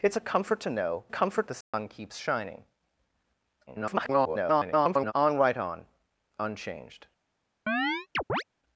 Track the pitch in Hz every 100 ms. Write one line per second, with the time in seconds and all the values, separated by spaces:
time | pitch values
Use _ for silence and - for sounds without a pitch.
0 | 202 220 - 185 196 214 180 113 90 85
1 | - - 196 208 208 127 _ 107 107 -
2 | 107 - - 127 98 - - _ _ _
3 | _ _ _ _ _ _ - - 107 196
4 | - 135 131 - 90 156 95 151 151 180
5 | 113 131 147 143 131 123 90 82 - _
6 | _ _ _ - 107 104 - 82 62 -
7 | - _ _ _ _ _ - 240 269 -
8 | 370 - - - - _ _